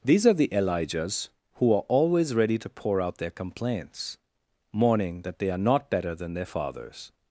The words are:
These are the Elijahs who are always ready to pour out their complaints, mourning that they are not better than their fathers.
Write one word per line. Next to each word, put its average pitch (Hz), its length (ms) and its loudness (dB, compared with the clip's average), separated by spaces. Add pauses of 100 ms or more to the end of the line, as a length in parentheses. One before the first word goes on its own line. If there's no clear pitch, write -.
These 190 220 4
are 233 80 8
the 151 140 2
Elijahs 87 800 -2 (280)
who 120 160 4
are 98 140 2
always 160 460 2
ready 110 240 2
to - 120 -8
pour 101 300 -2
out 90 200 -4
their 87 100 -4
complaints, 92 880 -8 (560)
mourning 104 480 2
that 90 160 -8
they 95 140 0
are 90 100 -2
not 127 300 0
better 87 240 -2
than 85 180 -8
their 87 140 -6
fathers. 62 640 -8 (180)